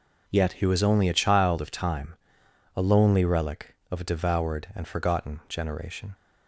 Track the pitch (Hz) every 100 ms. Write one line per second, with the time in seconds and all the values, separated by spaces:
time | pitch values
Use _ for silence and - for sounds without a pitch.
0 | _ _ _ 101 92 - 95 90 101 107
1 | 92 85 - 101 92 82 73 - 90 76
2 | 73 - _ _ _ _ _ - 95 104
3 | 104 98 87 87 76 76 - _ _ 80
4 | 82 80 87 85 82 78 78 - - 85
5 | 87 85 - 76 _ - 80 76 - -
6 | 98 95 _ _